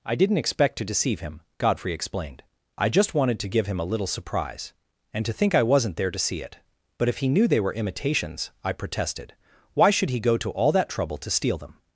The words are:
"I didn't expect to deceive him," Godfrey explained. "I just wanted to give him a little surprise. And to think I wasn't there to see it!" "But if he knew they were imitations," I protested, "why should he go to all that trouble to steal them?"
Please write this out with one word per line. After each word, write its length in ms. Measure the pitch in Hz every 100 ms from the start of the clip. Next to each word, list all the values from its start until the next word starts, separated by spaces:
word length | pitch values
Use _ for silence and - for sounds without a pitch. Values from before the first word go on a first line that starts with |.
"I 120 | -
didn't 240 | 123 196 196
expect 400 | - - 143 -
to 60 |
deceive 340 | 104 104 - 98
him," 220 | 82 78 _ _
Godfrey 340 | 117 92 95
explained. 480 | 82 - 98 76 64 _ _ _
"I 140 | - 104
just 240 | 156 202
wanted 260 | 151 127 110
to 80 | 98
give 200 | 110 98
him 120 | 92
a 60 |
little 220 | 85 107 95
surprise. 680 | - - 92 71 52 - _ _ _ _
And 100 | 107 110
to 60 |
think 200 | - 208
I 80 | 156
wasn't 340 | 117 139 113
there 140 | 82 95
to 80 | 92
see 240 | - 87
it!" 160 | 65 - _ _ _ _
"But 100 | 123
if 120 | -
he 100 | 135
knew 180 | 151 226
they 120 | 131
were 140 | 95
imitations," 760 | 110 110 - 143 151 80 76 - _
I 100 | 95
protested, 600 | - - - 87 - - _ _ _ _
"why 160 | - 180
should 180 | 196 160
he 100 | 123
go 200 | 113 117
to 100 | 107
all 220 | 90 120
that 180 | 180 -
trouble 300 | - 80 73
to 100 | -
steal 300 | - 127 82
them?" 200 | 73 - _